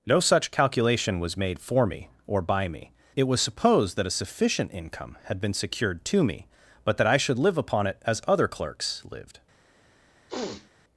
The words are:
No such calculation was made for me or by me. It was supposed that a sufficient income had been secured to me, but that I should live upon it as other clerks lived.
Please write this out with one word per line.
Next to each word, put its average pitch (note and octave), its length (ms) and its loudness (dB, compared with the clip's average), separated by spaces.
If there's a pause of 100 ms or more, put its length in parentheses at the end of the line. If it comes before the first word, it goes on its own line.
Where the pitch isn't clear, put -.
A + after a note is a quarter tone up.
No C#3 140 4
such F3 300 4
calculation A#2+ 680 2
was E2+ 180 -4
made F#2+ 220 -2
for B2 260 2
me E2 240 -6 (160)
or G2+ 160 0
by F#2+ 260 0
me. D#2 240 -10 (240)
It C3+ 80 2
was B2+ 160 2
supposed D3 580 2
that F#2 100 0
a F#2 40 -4
sufficient - 640 -2
income D#2+ 520 -12
had - 140 -4
been G2+ 140 -2
secured F#2+ 520 -4
to G3+ 180 4
me, G2 240 -2 (360)
but G#2+ 140 0
that - 80 4
I A#2+ 120 6
should C3+ 200 0
live E3+ 200 2
upon A2+ 280 0
it G2 180 -2
as A2+ 240 -2
other F3 200 2
clerks - 600 -8
lived. - 320 -16 (1600)